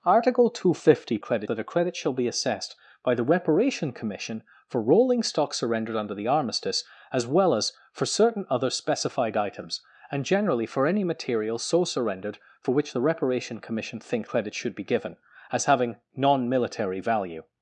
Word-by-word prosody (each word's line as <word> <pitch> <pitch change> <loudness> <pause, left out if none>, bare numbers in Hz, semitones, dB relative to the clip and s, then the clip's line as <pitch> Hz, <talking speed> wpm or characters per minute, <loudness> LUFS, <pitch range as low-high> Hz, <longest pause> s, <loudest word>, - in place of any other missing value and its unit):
Article 240 0 +6
two 225 -5 0
hundred 160 - 0
fifty 145 -7 +4
credit 105 -2 -3
that 110 - -3
a - - -3
credit 175 +5 -1
shall 145 - -1
be 125 -2 0
assessed - - -2 0.3
by 125 - +3
the 120 -1 0
Reparation 170 - +2
Commission 110 0 -7 0.3
for 125 - -1
rolling 245 - +5
stock 150 -9 0
surrendered 115 -2 -1
under 105 -1 -4
the 100 0 -5
Armistice - - +1 0.3
as 125 -2 -1
well 185 +9 +5
as - - +1 0.2
for - - -3
certain 215 -2 +3
other 130 - +1
specified - - -1
items, - - -3 0.3
and 140 -1 -3
generally 180 - +2
for 135 +5 +1
any 200 +5 +2
material 115 -10 -2
so 170 +8 +2
surrendered 105 - -3 0.2
for 130 - 0
which 150 +1 0
the 125 - -1
Reparation 130 -7 0
Commission 110 -1 -6
think - - -5
credit - - -3
should - - -5
be - - -7
given, - - -2 0.4
"as - - +1
having 125 -4 +3 0.2
non 135 -2 +3
military 120 -7 -1
value." 95 -7 -2
130 Hz, 175 wpm, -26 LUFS, 115-170 Hz, 0.4 s, Article